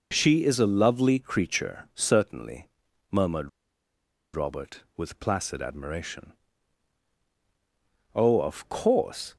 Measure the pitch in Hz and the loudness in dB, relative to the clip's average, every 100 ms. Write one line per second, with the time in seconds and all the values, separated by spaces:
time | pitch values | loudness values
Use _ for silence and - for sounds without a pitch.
0 | _ - 156 160 147 123 104 101 110 123 | _ 2 4 4 2 2 2 6 4 4
1 | 131 131 - - 85 - 50 - - - | 2 0 -2 -2 -2 -2 -4 -10 -18 -6
2 | - 113 101 62 55 62 - _ _ _ | 2 2 2 -8 -12 -14 -18 _ _ _
3 | _ 98 92 80 71 _ _ _ _ _ | _ 0 0 -2 -8 _ _ _ _ _
4 | _ _ _ 80 71 71 69 - _ - | _ _ _ -6 -6 -6 -12 -18 _ -10
5 | 82 - - 95 - 69 64 71 69 82 | -10 -6 -4 -4 -4 -8 -8 -8 -8 -8
6 | - - - _ _ _ _ _ _ _ | -8 -14 -18 _ _ _ _ _ _ _
7 | _ _ _ _ _ _ _ _ _ _ | _ _ _ _ _ _ _ _ _ _
8 | _ 107 117 113 71 - - - 214 247 | _ 2 4 4 0 -6 -12 0 2 2
9 | - - - | 0 -8 -14